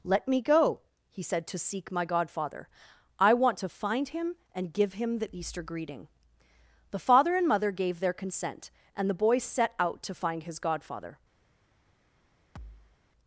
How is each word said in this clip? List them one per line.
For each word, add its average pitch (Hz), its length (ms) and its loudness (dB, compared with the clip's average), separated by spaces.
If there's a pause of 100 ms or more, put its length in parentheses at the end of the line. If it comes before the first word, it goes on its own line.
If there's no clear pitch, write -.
"Let 180 240 2
me 262 140 2
go," 285 400 4 (300)
he 190 100 -10
said, 170 260 -4
"to 180 100 -8
seek 190 340 -8
my 175 140 -2
godfather. 165 640 -4 (500)
I 208 140 8
want 240 260 4
to 185 100 -4
find 240 400 -4
him 339 260 -4 (180)
and 180 200 -6
give 202 200 0
him 233 260 -4
the 208 160 -6
Easter 175 260 -8
greeting." 160 460 -10 (800)
The 196 100 -6
father 277 360 6
and 359 120 2
mother 208 240 2
gave 180 280 -2
their 180 140 0
consent - 580 -8 (240)
and 196 140 0
the 196 60 2
boy 220 220 4
set 240 420 -2
out 175 240 -2
to 180 120 -8
find 165 280 -4
his 160 160 -10
godfather. 151 600 -6 (2000)